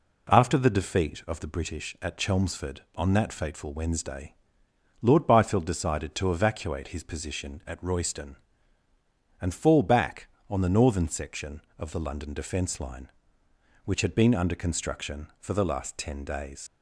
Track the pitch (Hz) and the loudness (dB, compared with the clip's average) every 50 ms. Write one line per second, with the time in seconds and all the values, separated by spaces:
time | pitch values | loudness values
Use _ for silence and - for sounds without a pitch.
0 | _ _ _ _ _ - 98 117 127 - - 135 127 127 101 101 90 - - 98 | _ _ _ _ _ 6 6 6 6 6 2 4 4 4 4 4 -2 2 0 0
1 | 82 73 - - - - 82 - - 78 - 87 80 - 82 76 - - - _ | 0 0 -4 -10 -8 -8 -8 -6 -8 -6 -6 -6 -4 -4 -6 -8 -10 -12 -12 _
2 | - 90 - - - - 98 92 95 87 - - - 69 67 - _ _ _ - | -10 -10 -6 -4 -2 0 2 2 2 0 -2 -6 -8 -8 -10 -12 _ _ _ -2
3 | 82 92 95 104 107 - - - 87 76 73 - - 78 71 78 80 82 82 80 | 2 4 4 2 2 0 -4 -6 -6 -6 -6 -8 -10 -8 -6 -4 -2 -2 -2 -2
4 | - - 69 67 69 - _ _ _ _ _ _ _ _ _ _ _ _ _ _ | -4 -8 -10 -10 -12 -14 _ _ _ _ _ _ _ _ _ _ _ _ _ _
5 | - 110 143 165 135 - 120 113 104 - - 98 80 87 82 - - 85 76 76 | 4 6 6 6 6 6 6 6 6 4 0 -2 0 -2 -4 -2 -2 -2 -2 -2
6 | 76 80 _ - 98 92 87 82 104 107 - - - 82 71 69 67 - - 80 | -4 -6 _ -2 0 0 2 2 2 0 0 -2 -6 -6 -6 -6 -8 -10 -10 -10
7 | - - - 73 73 76 69 - - 71 71 78 _ - 85 - 87 90 90 90 | -8 -8 -10 -8 -8 -8 -10 -10 -10 -10 -12 -12 _ -12 -12 -8 -4 -2 -2 0
8 | 85 - - - 73 71 67 _ _ _ _ _ _ _ _ _ _ _ _ _ | -2 -4 -6 -8 -12 -12 -16 _ _ _ _ _ _ _ _ _ _ _ _ _
9 | _ _ _ _ _ _ _ _ - 92 - - - 160 160 151 104 87 120 120 | _ _ _ _ _ _ _ _ -4 -4 -4 2 4 6 6 6 6 4 4 4
10 | 80 - - - - _ _ _ _ _ 101 95 92 87 92 110 123 131 101 95 | 4 0 -6 -14 -20 _ _ _ _ _ 0 0 2 4 6 6 6 6 6 4
11 | 85 76 - - 76 - - - - 71 73 78 _ _ _ - - 80 - 87 | 0 0 -2 -8 -8 -8 -10 -12 -10 -10 -12 -14 _ _ _ -12 -10 -6 -6 -6
12 | 80 69 69 73 73 73 73 - 71 - - 92 90 - - - 71 64 64 65 | -6 -4 -6 -8 -8 -8 -8 -8 -8 -4 -2 -2 -2 -2 -4 -8 -8 -10 -10 -14
13 | 65 - _ _ _ _ _ _ _ _ _ _ _ _ _ _ _ - 95 - | -16 -18 _ _ _ _ _ _ _ _ _ _ _ _ _ _ _ -4 -2 0
14 | - 90 - - 113 120 123 87 90 87 87 - - 87 82 - - 76 67 - | 0 0 4 4 6 6 6 4 2 0 -2 -2 -2 -2 -2 -2 -4 -6 -6 -6
15 | - - 73 73 78 - _ _ - - 95 101 98 82 69 65 64 - - - | -8 -10 -8 -10 -10 -14 _ _ -8 -4 0 0 0 0 -2 -4 -6 -10 -12 -10
16 | - - 71 71 69 69 73 71 71 69 69 - - - _ _ | -10 -8 -8 -10 -8 -8 -6 -8 -8 -10 -12 -16 -18 -20 _ _